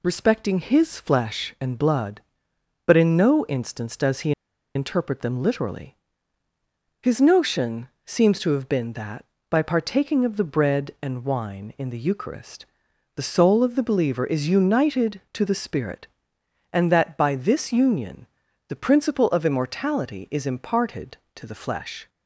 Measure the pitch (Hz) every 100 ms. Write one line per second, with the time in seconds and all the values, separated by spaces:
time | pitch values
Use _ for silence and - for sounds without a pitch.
0 | 175 - 226 220 208 185 - 285 320 -
1 | - 135 110 - - _ 131 117 147 143
2 | 104 104 _ _ _ _ _ _ - 165
3 | 165 165 220 302 - 135 117 - 117 -
4 | 135 131 156 143 _ _ _ 135 139 185
5 | - 135 120 123 156 247 107 95 71 _
6 | _ _ _ _ _ _ _ _ _ _
7 | 254 233 285 370 302 - 120 113 123 _
8 | - - 220 196 175 143 131 135 117 113
9 | 104 107 - _ _ 160 156 170 - 277
10 | 285 285 247 208 170 156 147 143 143 _
11 | 143 127 131 131 107 98 104 - 131 120
12 | 139 202 - - - - - _ _ _
13 | _ - - - 175 214 247 240 233 202
14 | 151 120 127 156 147 196 185 226 294 262
15 | 226 196 _ - 196 196 - 147 104 -
16 | - _ _ _ _ _ _ 175 175 170
17 | - - 147 135 139 285 - 240 262 180
18 | 101 - - _ _ _ _ 139 - 294
19 | 294 285 233 170 156 135 127 - 285 302
20 | 131 98 98 147 135 127 - 233 240 -
21 | 127 - _ - 117 - - 107 - -
22 | - _